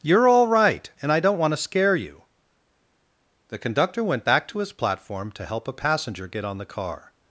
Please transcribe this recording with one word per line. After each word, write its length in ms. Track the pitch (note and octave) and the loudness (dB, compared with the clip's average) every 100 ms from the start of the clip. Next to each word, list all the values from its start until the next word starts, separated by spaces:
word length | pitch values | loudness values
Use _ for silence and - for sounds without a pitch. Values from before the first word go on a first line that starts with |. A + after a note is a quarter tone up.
You're 240 | D3 F#3+ B3 | 4 4 6
all 200 | B3 A#3+ | 6 6
right 420 | A3 G#3 A2 - _ | 4 4 2 -10 _
and 100 | C#3+ | 0
I 80 | D#3 | 2
don't 180 | F#3+ G3 | 2 2
want 140 | D#3 | 0
to 60 | D3+ | 0
scare 380 | - F#3+ G3 | -2 0 2
you." 280 | F3 E2 C#2+ _ _ _ _ _ _ _ _ _ _ _ _ _ | 0 -4 -14 _ _ _ _ _ _ _ _ _ _ _ _ _
The 80 | G#2+ | -8
conductor 440 | B2 A2+ F#3 - | -4 0 -2 -2
went 200 | A3 B2+ | -2 -2
back 240 | - - - | 2 0 0
to 100 | G#3 | -8
his 140 | G3+ | -8
platform 580 | - A2 F#2+ - G2 G#2 | -4 -4 -4 -8 -10 -10
to 120 | - | -10
help 220 | G2 A2 - | -8 -6 -6
a 60 | |
passenger 540 | B2+ D3+ D#3 B2 G2 F#2 | -6 -4 -2 -4 -10 -10
get 180 | A2 | -8
on 120 | G2+ G2 | -6 -8
the 80 | |
car. 480 | G2+ - F#2 D2 - _ _ | -10 -8 -8 -10 -16 _ _